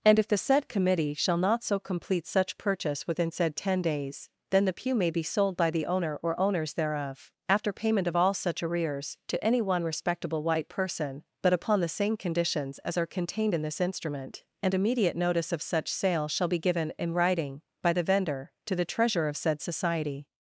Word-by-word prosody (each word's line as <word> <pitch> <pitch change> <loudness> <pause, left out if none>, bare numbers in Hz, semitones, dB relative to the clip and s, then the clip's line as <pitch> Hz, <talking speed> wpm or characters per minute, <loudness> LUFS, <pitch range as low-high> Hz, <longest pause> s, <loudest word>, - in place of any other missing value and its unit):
And 215 0 +8
if 215 -1 +4
the 210 - +3
said 275 +8 +3
committee 185 -7 +1
shall 170 +3 +2
not 215 +7 +2
so 200 - +1
complete 185 -2 -3
such 190 +1 +1
purchase 170 -8 -2
within 170 0 0
said 165 -2 0
ten 185 0 0
days, 145 -4 -3 0.2
then 195 +1 +5
the 190 - +1
pew 255 +8 -2
may 180 -7 +2
be 165 0 -1
sold 195 +3 +1
by 170 -1 +3
the 160 -1 -1
owner 175 -4 -1
or 165 0 -1
owners 180 -6 +1
thereof 145 -4 -3 0.2
(after 205 +2 +3
payment 210 -2 0
of 175 - -1
all 180 +3 +5
such 175 -3 -2
arrears) 165 -4 -2
to - - -2
any 235 +2 +4
one 185 -4 +1
respectable 165 0 -2
white 160 -1 0
person, 155 -7 -3 0.2
but 180 -1 +5
upon 200 +3 +2
the 170 -2 0
same 215 +2 +1
conditions 165 -7 -1
as 175 - -4
are 170 - +2
contained 195 +5 -2
in 165 - 0
this 155 +3 -3
instrument; 155 -7 -4 0.2
and 190 -1 +1
immediate 200 -2 +2
notice 175 -1 +1
of 165 -2 -2
such 160 -2 0
sale 165 -6 +1
shall 175 +3 +1
be 170 0 -2
given 170 -3 +1
in 170 - -2
writing, 170 -5 +1 0.2
by 175 - +4
the 175 0 +1
vendor, 160 -8 0
to 190 - -2
the 175 0 0
treasurer 215 -7 +1
of 145 - -4
said 155 -2 0
society." 155 -4 -2
175 Hz, 205 wpm, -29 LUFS, 160-190 Hz, 0.2 s, And